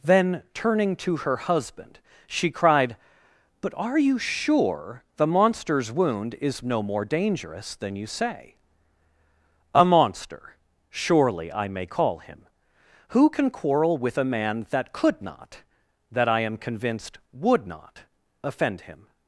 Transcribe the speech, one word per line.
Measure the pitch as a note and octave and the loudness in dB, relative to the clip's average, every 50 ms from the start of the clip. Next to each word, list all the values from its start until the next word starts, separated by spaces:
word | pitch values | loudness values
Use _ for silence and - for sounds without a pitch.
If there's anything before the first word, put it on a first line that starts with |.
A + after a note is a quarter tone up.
| C#3+ | 4
Then | D3+ F#3 F#3+ F3+ F#3 F3+ D#3 - _ _ | 4 4 4 4 2 -2 -4 -8 _ _
turning | - - A3+ A3 G#3+ G#3 G3 F3+ | -2 0 0 2 2 0 0 -2
to | - - F#3+ E3+ | -2 -2 -2 -2
her | C#3+ - D3 C3 | -2 -2 -2 -4
husband, | A#2 - - F3 D#3 A#2+ - - - - - - - _ _ _ - _ | -2 -2 0 0 0 -2 -4 -14 -18 -20 -20 -20 -20 _ _ _ -20 _
she | _ - - - E3 | _ -4 -2 -2 -2
cried, | - - F3 E3 D3+ C#3+ C3 B2 A2 _ _ _ _ _ _ _ _ _ _ _ _ _ | -2 4 4 6 6 6 2 0 -4 _ _ _ _ _ _ _ _ _ _ _ _ _
"But | - F#3+ - | -8 -8 -6
are | - F#3+ A#3 C4+ D#4+ | -4 -6 0 2 2
you | C#4+ C4+ C4+ | 4 4 2
sure | A#3 - - - - - - D4+ D4 D#3+ G2 E2 D2 D2+ F#2+ A#2+ B2 _ _ _ | 0 -2 -4 -6 -4 0 2 2 4 4 2 0 -4 -8 -14 -14 -16 _ _ _
the | - D3+ | 0 0
monster's | D#3 E3+ F#3 G#3 A3+ A3 - - - D#3 C#3 A#2+ G#2+ | 2 4 4 4 2 2 -2 -4 -2 -2 -2 -2 -2
wound | A#2 D#3+ F#3 D3+ A2+ G2+ G#2 A#2 A#2 | 0 0 0 2 0 -2 -4 -6 -6
is | - C#3+ C#3+ C3 - B2 | -4 -4 -4 -4 -4 -4
no | B2 B2 A2+ | -2 -2 -2
more | G#2 G2+ G2+ G#2 G#2 | -2 -2 -2 -4 -2
dangerous | G#2 D3 D#3+ G3 A3 F#3+ B2+ - D#2+ D#2 F#2+ G#2+ - - | -2 -2 0 0 0 -2 -4 -6 -10 -12 -12 -12 -14 -12
than | _ A2 G2 G2 | _ -8 -8 -6
you | G2 G#2+ | -6 -8
say? | A2 - - A#3 A#3+ F#3 - - - _ _ _ _ _ _ _ _ _ _ _ _ _ _ _ _ _ _ _ _ _ _ _ _ - | -10 -6 -4 -4 -4 -6 -10 -18 -20 _ _ _ _ _ _ _ _ _ _ _ _ _ _ _ _ _ _ _ _ _ _ _ _ 4
a | - F3+ | 4 6
monster | F3+ F3 E3 C#3 G#2 F#2 - - - - - - - - _ _ _ _ _ _ _ | 8 6 6 6 4 0 -8 -16 -16 -16 -18 -18 -20 -20 _ _ _ _ _ _ _
surely | - - - - F3 D#3 C#3 B2 F#2+ E2+ D#2+ E2 | -10 -8 0 2 4 4 4 4 2 -2 -8 -6
I | - G#2 G2+ G2 | -4 -4 -4 -4
may | F#2+ F#2+ F#2 | -4 -6 -8
call | F2 - - E3 A#2+ F2 | -6 -2 0 0 0 0
him, | D#2 - - - - _ _ _ _ _ _ _ _ _ _ _ _ _ _ | -4 -12 -20 -20 -20 _ _ _ _ _ _ _ _ _ _ _ _ _ _
who | - A#3+ D4 D4+ | 4 4 4 4
can | - - C#4+ C4 | 4 2 0 -2
quarrel | - - - C#3+ C#3 D3 D#3+ E3 E3+ | -2 -2 -2 0 2 2 4 2 2
with | C3+ A#2+ B2 - | 0 -2 -2 0
a | D3+ C3+ | 0 0
man | C3 B2+ A2 G#2+ G#2+ G#2+ A2+ G#2+ - | 0 0 -2 -2 -2 -2 -4 -6 -2
that | - C3 B2 - | -4 -4 -4 -4
could | - - - D#4+ - - | -4 0 0 0 0 0
not, | G2+ - - - - _ - - _ _ _ _ _ _ _ _ _ _ | -10 -12 -12 -14 -20 _ -20 -20 _ _ _ _ _ _ _ _ _ _
that | A2+ B2 A#2+ | 0 2 2
I | A#2 A2+ A2+ | 4 2 2
am | A2+ A2 A2 | 0 -2 -4
convinced | G#2 - B2+ A#2 G#2 A#2 A#2+ A2+ G#2+ - - - - _ _ | -6 -6 -8 -6 -4 -4 -4 -4 -4 -8 -14 -18 -20 _ _
would | - B2+ D#3+ A#3+ B3+ F#3 A2+ | -14 -2 2 2 2 2 0
not, | F2+ E2 D#2 - - _ - - _ _ _ _ _ _ _ | -6 -14 -14 -16 -20 _ -20 -20 _ _ _ _ _ _ _
offend | - C#3+ - - D#3+ B2 G2 E2+ | -10 -10 -4 -2 -2 -2 -2 -6
him." | - - D#2 C#2+ - _ _ _ _ | -14 -18 -20 -20 -20 _ _ _ _